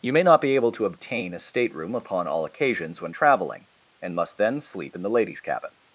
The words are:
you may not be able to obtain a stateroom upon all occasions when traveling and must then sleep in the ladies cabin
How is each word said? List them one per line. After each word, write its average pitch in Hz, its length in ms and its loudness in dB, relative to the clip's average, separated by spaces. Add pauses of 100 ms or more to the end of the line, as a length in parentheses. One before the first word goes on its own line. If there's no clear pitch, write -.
you 127 120 -4
may 160 100 4
not 170 180 8
be 135 140 2
able 117 180 4
to 107 120 -2
obtain 92 480 -6
a 85 60 -10
stateroom 104 540 -2
upon 95 340 -4
all 80 160 0
occasions 85 600 -4
when 85 100 -8
traveling 98 560 2 (320)
and 90 140 -8
must 85 240 -2
then 117 220 2
sleep 90 360 -10
in 90 100 -10
the 101 60 -4
ladies 113 300 0
cabin - 300 -6 (240)